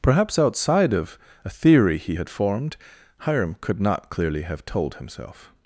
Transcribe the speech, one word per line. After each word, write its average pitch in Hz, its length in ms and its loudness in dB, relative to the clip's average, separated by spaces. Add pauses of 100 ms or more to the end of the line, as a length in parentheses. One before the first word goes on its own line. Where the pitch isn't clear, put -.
Perhaps 170 380 2
outside 156 540 2
of 82 260 -4 (240)
a - 60 -10
theory 113 480 6
he 80 180 -6
had 85 140 -6
formed, 107 480 -4 (440)
Hiram 117 340 0
could - 260 -4
not 101 300 -2
clearly 76 320 -2
have 78 220 -10
told 80 300 -4
himself. - 580 -16 (120)